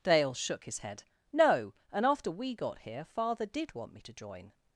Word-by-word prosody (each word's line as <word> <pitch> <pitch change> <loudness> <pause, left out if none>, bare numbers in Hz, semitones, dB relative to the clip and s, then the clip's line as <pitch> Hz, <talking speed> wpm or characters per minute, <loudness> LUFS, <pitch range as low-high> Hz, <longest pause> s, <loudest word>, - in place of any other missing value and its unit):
Dale 155 -7 +6
shook - - -3
his - - -6
head. - - -11 0.3
"No; 290 - +5 0.2
and 205 +5 0
after 285 +1 +3
we 250 +9 -6
got - - -5
here 115 +8 -10
Father 230 +4 -2
did 300 +10 -6
want 115 -2 -10
me 105 - -20
to 115 - -16
join. 100 -2 -14
165 Hz, 200 wpm, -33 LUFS, -, 0.3 s, Dale